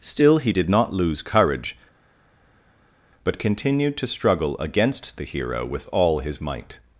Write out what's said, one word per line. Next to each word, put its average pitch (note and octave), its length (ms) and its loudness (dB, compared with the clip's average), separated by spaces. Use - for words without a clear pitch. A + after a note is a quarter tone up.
Still D3+ 360 4
he B2 120 0
did F2+ 200 2
not G#2 240 2
lose E2+ 280 0
courage, D2 560 0
but F#2 140 -2
continued C#3 600 0
to B2+ 80 -4
struggle D#2+ 520 0
against - 600 -2
the D2+ 60 -8
hero B1 420 -6
with C#2 260 -8
all E2 280 2
his D2 200 -6
might. C#2 380 -10